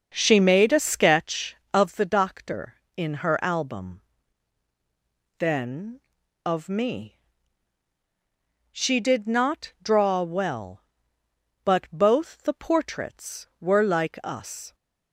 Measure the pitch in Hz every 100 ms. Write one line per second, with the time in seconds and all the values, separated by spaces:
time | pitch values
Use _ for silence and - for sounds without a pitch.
0 | _ - - 214 185 185 220 302 - -
1 | 185 156 - - - - _ 196 190 -
2 | 190 208 190 - - 110 123 _ _ -
3 | 160 147 175 156 - 170 139 110 92 90
4 | _ _ _ _ _ _ _ _ _ _
5 | _ _ _ _ 165 147 120 135 214 254
6 | _ _ _ _ 175 165 160 202 247 107
7 | 107 _ _ _ _ _ _ _ _ _
8 | _ _ _ _ _ _ _ - - 254
9 | 233 254 208 233 262 320 - _ - 220
10 | 202 185 175 175 185 120 95 92 _ _
11 | _ _ _ _ _ _ - 185 - 156
12 | 202 254 330 - - 294 - 330 - -
13 | 104 _ - - - _ 165 202 214 165
14 | 160 - - 123 - - - _ _ _
15 | _